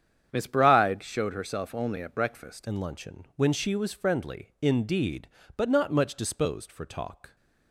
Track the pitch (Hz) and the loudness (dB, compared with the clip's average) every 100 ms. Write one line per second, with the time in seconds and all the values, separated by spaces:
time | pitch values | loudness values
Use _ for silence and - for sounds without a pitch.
0 | _ _ _ 123 - 135 139 127 101 98 | _ _ _ -6 -2 6 8 8 6 0
1 | - - 104 95 92 104 92 117 120 90 | -4 -4 -2 -4 -6 -6 -6 -4 -4 -4
2 | 85 - 113 - - - - 101 90 71 | -6 -2 -2 -4 -20 -12 -6 -4 -4 -8
3 | - - - - 143 147 208 202 208 - | -14 -16 -18 0 2 2 -2 -2 -4 -2
4 | 190 160 78 - - _ 147 127 110 190 | -2 -2 -4 -10 -14 _ 2 2 2 0
5 | 120 65 - _ - - 120 285 294 147 | 0 -4 -12 _ -14 -4 2 2 2 2
6 | 135 - 113 - 147 55 - - 76 - | 0 -2 -6 -2 -4 -4 -12 -14 -12 -10
7 | 50 - - _ _ _ _ | -10 -12 -20 _ _ _ _